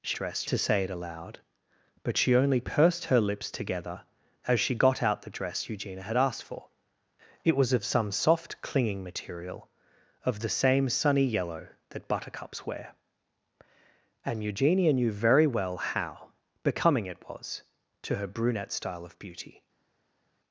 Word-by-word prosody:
She - - -2
dress - - -3
to - - 0
say 100 -2 +2
it 95 - -5
aloud, 85 -2 -9 0.6
but - - -3
she 125 - +5
only 130 0 +4
pursed 170 +7 +3
her 125 -3 +5
lips 100 -1 -2
together - - -5 0.4
as 125 -3 +3
she 125 - +1
got 130 +1 +4
out 105 -2 +1
the 105 - -12
dress 90 -2 -4
Eugenia 100 -3 -7
had 110 +4 -3
asked 130 -3 +1
for. - - -11 0.8
It 165 -4 +4
was 135 -2 +3
of 120 -5 +2
some 105 -3 +1
soft, 165 +11 +1
clinging 110 -8 -1
material, 90 0 -9 0.6
of 115 -5 -1
the 110 - -2
same 135 +2 +3
sunny 140 +2 +3
yellow 90 -10 -3 0.2
that - - -11
buttercups - - -6
wear, - - -8 1.3
and 110 -2 -3
Eugenia 150 - +3
knew 125 -3 +2
very 115 +9 +5
well 95 -9 -2
how - - -4 0.3
becoming 140 - +2
it 90 - -11
was - - -8 0.4
to - - -2
her 100 -1 -5
brunette 115 0 -2
style 85 -1 -5
of 85 0 -18
beauty. 90 -4 -13
115 Hz, 155 wpm, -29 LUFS, 95-130 Hz, 1.3 s, she